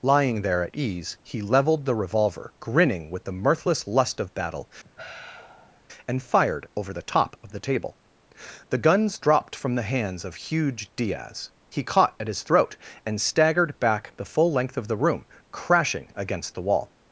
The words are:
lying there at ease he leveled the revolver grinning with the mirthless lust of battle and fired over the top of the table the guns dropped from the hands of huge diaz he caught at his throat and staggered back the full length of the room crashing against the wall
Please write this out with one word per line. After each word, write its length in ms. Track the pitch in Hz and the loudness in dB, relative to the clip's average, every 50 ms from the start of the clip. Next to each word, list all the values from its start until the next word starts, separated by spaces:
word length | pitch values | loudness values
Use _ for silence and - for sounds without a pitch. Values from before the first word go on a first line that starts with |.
| - | 4
lying 380 | 131 139 143 143 131 117 107 | 4 4 4 4 2 0 0
there 220 | 95 98 90 87 87 | 0 0 0 0 0
at 120 | 85 - | -2 -4
ease 440 | 147 143 110 92 87 85 - - _ | -4 -4 -4 -4 -4 -8 -10 -12 _
he 220 | _ - - 113 104 | _ -8 -8 -6 -2
leveled 420 | 101 120 135 139 151 160 156 135 | 2 2 4 4 4 2 2 0
the 80 | 135 - | -2 -2
revolver 600 | 110 98 87 110 107 107 101 85 - - - _ _ | -2 -2 0 2 2 2 2 0 -4 -14 -16 _ _
grinning 520 | - 113 113 151 180 139 101 85 80 78 | -8 0 2 4 4 4 2 -2 -6 -8
with 140 | 85 - _ | -8 -8 _
the 60 | 98 | -6
mirthless 540 | 92 92 101 135 160 - - 180 165 - - | -6 0 2 2 0 2 0 -2 -2 0 -2
lust 340 | 101 104 131 127 - - - | 0 2 2 2 2 -2 -6
of 140 | 104 92 _ | -6 -6 _
battle 340 | - 90 82 80 73 64 _ - - - - _ - - - - - - - - - - - - - - - _ _ _ _ - - - | -6 -6 -4 -6 -8 -10 _ -18 -20 -20 -20 _ -18 -16 -16 -16 -16 -16 -18 -18 -20 -20 -20 -20 -20 -20 -20 _ _ _ _ -20 -14 -6
and 160 | - 123 131 | -4 -4 -4
fired 460 | - - - 196 151 107 80 71 - - _ | -2 2 4 4 4 4 0 -4 -8 -8 _
over 180 | 104 98 98 | -6 -6 -6
the 160 | 90 85 - - | -8 -8 -8 0
top 280 | - 165 - - - _ - | 2 2 2 2 -4 _ -18
of 80 | 101 | -12
the 80 | 98 101 | -12 -8
table 360 | - 139 135 113 80 - - _ _ _ _ _ _ _ _ - - - - - - _ | -4 -2 -2 -2 -2 -6 -12 _ _ _ _ _ _ _ _ -20 -18 -18 -18 -20 -6 _
the 80 | - 123 | -2 4
guns 380 | 107 156 175 208 220 208 - | 4 4 6 6 2 0 -2
dropped 380 | - - 151 156 143 - - - | 0 4 4 4 4 2 -4 -12
from 220 | - - 127 123 | -6 -4 -2 -2
the 100 | 123 110 | 0 -2
hands 380 | 95 131 127 110 95 92 87 90 | -2 -2 -2 -2 -2 -4 -6 -8
of 100 | 92 85 | -10 -10
huge 580 | - - - 156 160 156 139 123 107 104 - _ | -12 -8 -4 -2 0 0 -2 -2 -6 -12 -10 _
diaz 560 | - 120 104 85 65 57 55 - - - - _ _ _ _ | -4 -2 -2 -2 -6 -8 -12 -12 -14 -14 -14 _ _ _ _
he 140 | - 143 139 | -6 -6 -6
caught 320 | - - 196 160 - - _ | 2 4 4 4 4 2 _
at 80 | 110 | -6
his 140 | 110 98 - | -6 -6 -8
throat 360 | - - 151 180 - - - _ - - - - _ | -2 4 4 4 4 4 -4 _ -20 -20 -20 -8 _
and 140 | 113 110 107 | -4 -4 -2
staggered 580 | - - - - 156 160 156 175 175 143 139 _ | -4 0 2 4 4 4 4 2 0 -2 -2 _
back 340 | 123 113 107 104 - - _ | 2 2 2 0 -4 -12 _
the 100 | - 101 | -12 -12
full 280 | - - 156 165 175 151 | -2 2 2 2 4 2
length 240 | 127 127 127 - | 0 -2 0 -4
of 100 | 131 107 | -6 -2
the 80 | 107 113 | -2 -2
room 300 | 104 135 170 117 76 - _ - - _ _ | 0 2 0 0 -2 -6 _ -20 -20 _ _
crashing 580 | - - - - 175 175 156 - - 80 - - - | -14 -14 2 2 4 4 4 0 -4 -6 -8 -10 -8
against 400 | 101 98 92 101 90 - - _ | -8 -4 -4 -4 -6 -6 -10 _
the 80 | 92 87 | -6 0
wall 300 | 98 101 76 - - _ _ _ _ | 0 0 0 0 -6 _ _ _ _